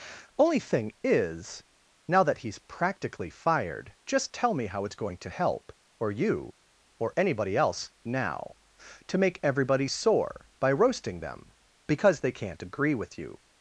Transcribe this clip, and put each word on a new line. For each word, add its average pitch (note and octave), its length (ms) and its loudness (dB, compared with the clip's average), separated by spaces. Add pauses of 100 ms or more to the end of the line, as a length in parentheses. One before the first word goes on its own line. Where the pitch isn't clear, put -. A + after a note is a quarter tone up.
(380)
Only D#4 200 6
thing A2+ 340 -2 (100)
is, F#2+ 600 0 (440)
now F#3 160 6
that C#3+ 160 2
he's G#2+ 180 -8
practically - 720 -6
fired, G2 640 -2 (140)
just - 260 -2
tell A#3 220 0
me B2 100 -2
how G2 180 -4
it's G2+ 120 -6
going F#2+ 240 -6
to F#2 100 -10
help F#2 460 -2 (260)
or G#2 140 -2
you G#2 420 -2 (440)
or A2+ 180 -2
anybody A2 400 0
else, B2+ 340 0 (140)
now, A2 500 -4 (540)
to F#3 100 0
make F#3+ 240 2
everybody C3+ 460 2
sore - 720 0
by C3 120 4
roasting C#3 500 2
them C2+ 300 -12 (360)
because D#3+ 340 4
they C3 100 2
can't F#2+ 300 -10
agree C#3+ 320 -2
with G2+ 240 -6
you. C2+ 240 -12 (200)